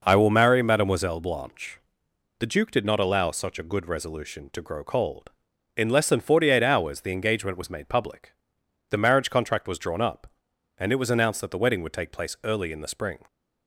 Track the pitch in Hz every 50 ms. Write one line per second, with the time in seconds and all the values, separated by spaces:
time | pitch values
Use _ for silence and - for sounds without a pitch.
0 | - 95 95 101 107 104 107 110 117 120 127 127 120 113 110 107 104 95 95 85
1 | 95 90 82 85 82 90 82 71 67 - _ - - - - _ _ _ _ _
2 | _ _ _ _ _ _ _ _ 117 113 - 196 220 - - 127 101 104 107 107
3 | 98 92 98 98 90 82 - - - 90 - - 80 82 98 98 82 85 85 76
4 | - 82 80 78 76 - - 78 71 69 - 87 78 - 82 76 71 - - 127
5 | 107 78 - - _ - _ _ _ _ _ _ _ _ _ - 110 113 123 147
6 | 151 - 151 120 - - 151 165 160 147 131 120 117 135 143 113 82 73 71 -
7 | _ 95 92 95 92 107 113 107 - 98 92 90 90 - 90 76 76 _ - 123
8 | 104 76 - - - _ _ _ _ _ _ _ _ _ _ _ _ _ - 104
9 | 107 120 131 135 127 - - 123 113 - 117 101 _ - 92 - - 92 85 92
10 | 120 107 - _ - - _ _ _ _ _ _ _ _ _ _ 90 101 123 135
11 | 127 113 123 117 113 113 104 - - 92 - 92 110 123 117 92 82 78 - -
12 | 87 - - - 87 80 - _ - 110 110 107 92 80 78 78 76 - - -
13 | 117 98 78 - - _ _ _ _ _ _ _ _